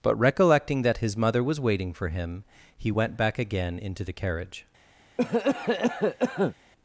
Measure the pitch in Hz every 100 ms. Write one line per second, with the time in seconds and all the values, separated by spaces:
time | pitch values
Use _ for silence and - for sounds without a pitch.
0 | - 110 123 - 180 147 - 139 120 110
1 | 113 104 113 120 123 151 123 98 92 85
2 | 90 87 85 90 - - - - 113 104
3 | 113 113 110 117 107 98 90 90 98 92
4 | 90 - 98 82 92 - - _ _ _
5 | _ - 240 220 - - - 226 240 -
6 | 214 - - - 175 - _ _